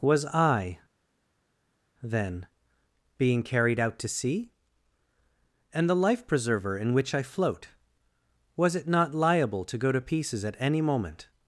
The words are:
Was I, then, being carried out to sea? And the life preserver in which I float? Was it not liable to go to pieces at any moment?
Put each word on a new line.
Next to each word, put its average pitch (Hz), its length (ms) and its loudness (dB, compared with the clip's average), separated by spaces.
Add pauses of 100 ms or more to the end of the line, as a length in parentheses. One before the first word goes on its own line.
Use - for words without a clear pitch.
Was 147 240 2
I, 123 540 0 (1200)
then, 98 420 -2 (720)
being 123 240 2
carried 117 380 0
out 117 180 -2
to - 100 -8
sea? 190 440 -6 (1200)
And 165 160 2
the 180 60 4
life 214 320 2
preserver 110 500 0
in 113 160 0
which 131 220 0
I 135 80 -2
float? 135 460 -4 (840)
Was 175 200 2
it 147 100 -4
not 170 260 2
liable 156 520 2
to - 120 -8
go 127 140 0
to 131 100 2
pieces 127 460 -4
at 107 140 -4
any 151 240 0
moment? 117 460 -2 (180)